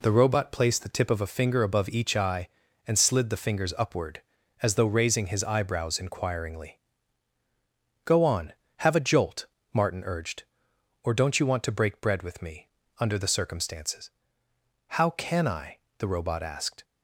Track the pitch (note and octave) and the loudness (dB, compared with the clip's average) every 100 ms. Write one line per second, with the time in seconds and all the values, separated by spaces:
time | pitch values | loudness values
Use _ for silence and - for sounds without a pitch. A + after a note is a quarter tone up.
0 | A2+ G#2+ C3 C#3+ - - A#2+ - - - | 4 6 6 4 -2 0 2 2 -4 -2
1 | A#2+ G#2+ G2 - B2+ B2 G#2+ G#2 F#2+ A2+ | 0 0 -2 -2 0 2 2 2 0 -2
2 | A#2 G#2+ F#2+ F2+ F2 _ _ _ - G#2+ | -2 -2 -2 -4 -8 _ _ _ -2 2
3 | - B2+ A#2 G#2+ - G2+ F#2+ F2+ A2+ F#2 | 4 2 0 -4 -2 -2 -4 -2 -4 -2
4 | D#2+ - _ _ _ _ A#2 G2+ A2+ A2 | -6 -10 _ _ _ _ 0 2 2 4
5 | A#2 A2+ F#2 G2+ G#2+ G#2+ F#2+ F2+ D#2+ - | 2 0 -2 -4 -2 -2 -2 -4 -4 -6
6 | F#2 - F#2 E2+ D#2+ D#2+ D#2 - _ _ | -8 -6 -4 -4 -8 -10 -14 -18 _ _
7 | _ _ _ _ _ _ _ _ _ _ | _ _ _ _ _ _ _ _ _ _
8 | - E3+ E3 G2+ E2 - _ _ - E3 | 2 4 4 0 -4 -16 _ _ 2 2
9 | C3 D3 G2 - - _ _ A#2 G2+ F#2 | 4 2 2 -4 -14 _ _ 0 0 -2
10 | F#2+ F2 D#2+ - - _ _ _ _ _ | -6 -8 -8 -12 -16 _ _ _ _ _
11 | B2 A#2 C3+ - C#3+ B2+ - G#2+ G#2+ - | -2 2 2 2 2 2 -2 0 0 0
12 | A2 F#2+ F2 - E2+ D#2 _ _ _ - | -2 -2 -4 -10 -12 -14 _ _ _ -4
13 | A#2 G#2 F#2+ - F2+ E2+ - E2 D2+ - | -2 0 0 -2 -2 -6 -8 -6 -8 -10
14 | - _ _ _ _ _ _ _ _ - | -16 _ _ _ _ _ _ _ _ 0
15 | E3 - - E3+ D3 D#2+ C#2 - _ _ | 0 0 -2 0 0 -2 -8 -18 _ _
16 | G2+ F2 E2+ E2 D#2+ D2+ - - _ _ | -2 -2 -2 -4 -6 -6 -8 -10 _ _